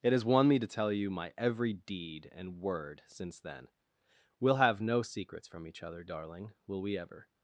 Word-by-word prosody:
It 120 - +5
has 125 -3 +3
won 130 +3 +7
me 145 -1 +7
to 115 - -2
tell 105 0 -2
you 100 -1 -1
my 85 -2 -6
every 120 -1 0
deed 85 -5 -10
and 90 0 -12
word 80 -7 -5
since 90 -2 -12
then. - - -13 0.7
We'll 135 +1 +5
have 115 -6 +5
no 120 +2 +2
secrets 110 -5 -10
from 80 -1 -14
each 80 - -14
other, 85 +1 -11
darling, 85 +5 -11
will 95 -1 -6
we 100 0 -3
ever? 85 - -13
100 Hz, 200 wpm, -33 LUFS, 85-115 Hz, 0.7 s, won